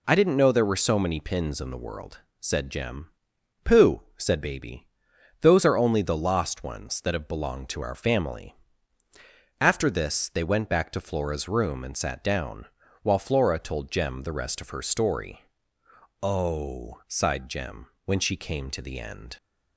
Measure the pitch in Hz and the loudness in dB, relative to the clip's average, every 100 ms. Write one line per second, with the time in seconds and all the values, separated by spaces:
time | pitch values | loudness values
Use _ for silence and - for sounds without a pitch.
0 | - 170 190 135 135 120 104 95 - 107 | 4 4 4 6 6 6 2 2 2 2
1 | 92 80 - 90 78 69 65 64 - 104 | 2 -2 -2 -2 -2 -4 -8 -8 -10 -12
2 | 92 - _ _ - 80 67 73 64 65 | -14 -20 _ _ -4 -2 -2 -6 -6 -10
3 | 78 _ _ _ _ _ - 233 139 67 | -14 _ _ _ _ _ 6 8 8 4
4 | - _ - 82 73 67 60 60 _ _ | -10 _ 0 0 -2 -8 -12 -16 _ _
5 | _ _ _ _ 156 185 165 107 120 110 | _ _ _ _ 6 8 6 4 4 2
6 | 90 80 87 92 80 - 69 58 104 - | 2 0 2 0 0 -6 -10 -12 -6 -4
7 | - 85 76 80 71 65 65 - 62 64 | -2 -4 -4 -4 -4 -6 -8 -8 -8 -4
8 | 113 113 73 58 - _ _ _ _ _ | 0 0 0 -6 -14 _ _ _ _ _
9 | _ - - _ _ _ 151 - 151 87 | _ -20 -20 _ _ _ 2 4 2 2
10 | 76 - - 87 85 104 110 85 - 92 | 0 0 0 -2 2 0 2 -2 0 -6
11 | - 80 73 73 - 113 98 67 65 67 | -4 -4 -2 -4 -2 0 0 -4 -8 -4
12 | 65 64 98 98 67 53 - _ _ _ | -6 -4 -2 -2 -2 -10 -18 _ _ _
13 | 104 98 - 135 117 82 - 78 71 92 | 0 0 2 2 4 0 -2 -6 -2 -2
14 | 73 64 71 73 64 - - 67 - - | -2 -4 -6 -4 -4 -6 -8 -8 -4 0
15 | 110 65 50 - _ _ _ _ _ - | 0 0 -6 -16 _ _ _ _ _ -20
16 | _ _ 98 98 87 80 71 64 58 - | _ _ -2 0 0 -2 -4 -8 -12 -14
17 | _ - 87 69 65 71 60 52 - _ | _ 0 0 0 -6 -8 -8 -12 -20 _
18 | - 95 - 95 - 76 67 - 65 65 | -2 0 0 -4 -6 -6 -6 -8 -10 -10
19 | 78 101 57 - _ _ _ | -10 -14 -16 -18 _ _ _